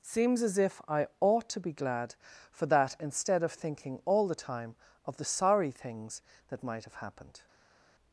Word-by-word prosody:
Seems 235 Hz, +1 st, +2 dB
as 215 Hz, -4 st, +1 dB
if 195 Hz, -2 st, +2 dB
I 150 Hz, -1 st, +1 dB
ought 220 Hz, +4 st, +4 dB
to -, -, -4 dB
be 175 Hz, -4 st, -6 dB
glad 125 Hz, -5 st, -4 dB, 0.3 s
for -, -, -4 dB
that 135 Hz, -2 st, +4 dB
instead 170 Hz, +4 st, 0 dB
of 165 Hz, -, 0 dB
thinking 145 Hz, -5 st, -8 dB
all 200 Hz, +3 st, +4 dB
the 165 Hz, -, -2 dB
time 115 Hz, -5 st, -9 dB, 0.3 s
of 140 Hz, -2 st, -9 dB
the 150 Hz, -, -7 dB
sorry 190 Hz, -4 st, +4 dB
things 115 Hz, -3 st, -11 dB, 0.2 s
that -, -, -11 dB
might 115 Hz, -3 st, -7 dB
have -, -, -21 dB
happened." -, -, -14 dB
150 Hz, 175 wpm, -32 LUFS, 125-195 Hz, 0.3 s, ought